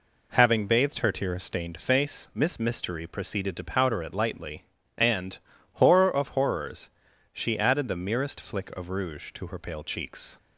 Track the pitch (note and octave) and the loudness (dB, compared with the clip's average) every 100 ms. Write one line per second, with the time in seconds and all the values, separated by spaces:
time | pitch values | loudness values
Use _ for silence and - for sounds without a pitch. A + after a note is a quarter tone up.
0 | _ _ _ - A#2+ A2+ G2+ A#2 D3 - | _ _ _ 6 6 6 4 4 2 2
1 | A2 - F#2+ F2+ - F#2 E2+ E2 - C3 | 0 0 -2 -2 -4 -4 -4 -8 2 2
2 | D3 - - G#2 E3 - A2+ - - E2 | 2 -6 -10 0 0 0 -2 -2 -4 -6
3 | E2 - F#2 G#2 F#2+ F2 F2 C3 C3 G#2 | -6 -6 -4 -2 -2 -4 -2 2 2 0
4 | D#2+ G2 A2+ - D#2 D#2 _ _ _ - | -4 -2 -2 -2 -10 -10 _ _ _ 0
5 | A#2+ G2+ F#2 - _ _ _ - C3+ F3+ | 2 2 -4 -10 _ _ _ 4 6 8
6 | F#3+ C#3 C#3 - C3+ F2 C#2 - - _ | 6 2 -2 0 0 -2 -4 -10 -14 _
7 | _ _ _ - - G#2+ G#2+ C3+ B2+ F2+ | _ _ _ -6 -2 2 2 2 0 -2
8 | F#2 A#2+ C#3+ - - G2 - - F2 F#2+ | -2 -2 -2 -8 -6 -6 -6 -10 -4 -4
9 | F2+ D2 - - F2+ F2+ - D#2 D2+ - | -4 -6 -12 -10 -8 -8 -8 -8 -6 -6
10 | D2+ - - - _ | -8 -8 -10 -12 _